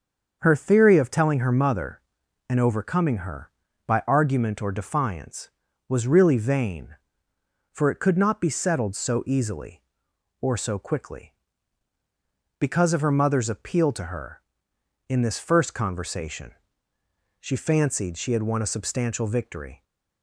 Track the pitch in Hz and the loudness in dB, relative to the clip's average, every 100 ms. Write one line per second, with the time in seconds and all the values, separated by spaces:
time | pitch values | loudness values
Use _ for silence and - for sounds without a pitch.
0 | _ _ _ _ 165 151 - 208 220 180 | _ _ _ _ 2 2 4 6 8 6
1 | 127 - 156 143 123 123 139 101 67 - | 4 0 2 2 2 2 2 0 -6 -12
2 | _ _ _ _ - 123 123 110 - 175 | _ _ _ _ -4 2 2 0 -2 0
3 | 165 110 90 71 73 _ _ _ - 110 | 0 -2 -6 -10 -14 _ _ _ 0 0
4 | - 139 151 131 113 104 104 98 - 151 | 2 2 2 0 -2 -2 -4 -6 -4 -4
5 | 127 82 - - - _ _ _ _ 131 | -4 -6 -12 -18 -18 _ _ _ _ -4
6 | 117 170 180 123 110 139 113 82 65 80 | 2 4 6 2 0 -2 -2 -6 -14 -20
7 | _ _ _ _ _ _ _ - 143 - | _ _ _ _ _ _ _ 0 0 2
8 | 190 180 202 214 170 - 185 160 104 - | 0 2 2 0 -2 -2 -2 0 -2 -4
9 | - 120 - 135 110 78 58 - _ _ | -2 -2 0 -2 -2 -6 -10 -16 _ _
10 | _ _ _ _ 131 117 - 101 - 143 | _ _ _ _ -4 -2 -4 -6 -4 -6
11 | - 69 - _ _ _ _ _ _ _ | -6 -16 -16 _ _ _ _ _ _ _
12 | _ _ _ _ _ _ 139 170 175 160 | _ _ _ _ _ _ -2 2 2 2
13 | 151 139 143 135 113 104 - 175 156 117 | 2 2 2 2 0 -6 -2 0 0 -2
14 | 87 87 65 - _ _ _ _ _ _ | -8 -10 -10 -16 _ _ _ _ _ _
15 | _ 131 117 - - 170 156 - 104 90 | _ 0 0 -2 2 2 2 -4 -4 -4
16 | 87 95 80 - 60 _ _ _ _ _ | -6 -6 -8 -10 -16 _ _ _ _ _
17 | _ _ _ _ - 131 - 156 147 - | _ _ _ _ -6 -4 0 2 2 -2
18 | 92 85 - 113 110 113 107 110 - 131 | -6 -6 -2 -2 0 -2 -2 -4 -4 -4
19 | 120 117 110 120 - 82 69 69 _ _ | -4 -2 -2 -2 -4 -12 -14 -16 _ _
20 | _ _ | _ _